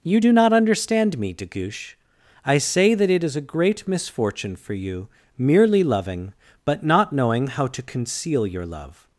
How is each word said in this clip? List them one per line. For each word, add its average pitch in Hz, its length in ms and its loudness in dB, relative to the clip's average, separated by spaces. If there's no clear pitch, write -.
"You 196 160 2
do 233 120 4
not 226 200 6
understand 220 640 2
me, 98 160 -4
De 92 120 -12
Guiche. - 520 -10
I 143 120 2
say 190 360 2
that 202 160 2
it 180 120 2
is 147 140 -2
a 151 60 -4
great 170 440 -2
misfortune 110 680 -4
for - 180 -10
you, 95 340 -6
merely 196 460 4
loving, 95 500 -2
but 147 200 -2
not 175 280 2
knowing 127 360 0
how 131 200 -4
to 127 140 -10
conceal 123 640 -4
your 90 200 -6
love." 76 400 -14